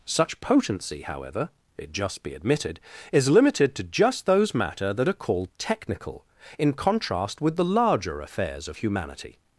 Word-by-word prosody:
Such 160 +1 0
potency 240 - +1
however, 65 -1 -6 0.3
it - - -13
just - - -4
be - - -9
admitted, 115 - -1 0.3
is 135 -2 +4
limited 150 - +6
to 100 - -5
just 225 - +2
those 200 +2 +4
matter 100 - -2
that 125 - 0
are 190 - +3
called 90 - -3
technical - - -5 0.3
in 150 -1 +3
contrast 135 - -1
with 160 +1 +1
the 180 - +3
larger 185 - +2
affairs 70 0 -6
of 75 - -11
humanity. 95 -10 -6
130 Hz, 155 wpm, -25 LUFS, -, 0.3 s, limited